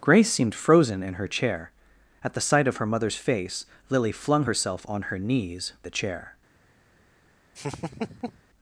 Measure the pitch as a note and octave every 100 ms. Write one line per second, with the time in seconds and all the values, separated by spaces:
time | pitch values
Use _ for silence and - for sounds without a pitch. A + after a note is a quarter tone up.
0 | - F#3 G#3+ - A2+ - - E3 B2+ F#2+
1 | F#2+ F#2 F#2+ - B2 F2 E2 _ _ _
2 | _ _ B2+ - - D3 C3+ - G#2+ A2+
3 | A2 - - A2+ F2+ - - - _ C3
4 | A2+ - - D3 A#2+ G#2 G#2 F#2 - G#2
5 | F#2 F#2+ G2+ C3 F#2 F2+ - - F2+ -
6 | G#2 E2+ - - _ _ _ _ _ _
7 | _ _ _ _ _ - C#3+ - D#3+ -
8 | A3 - B3 _ _ _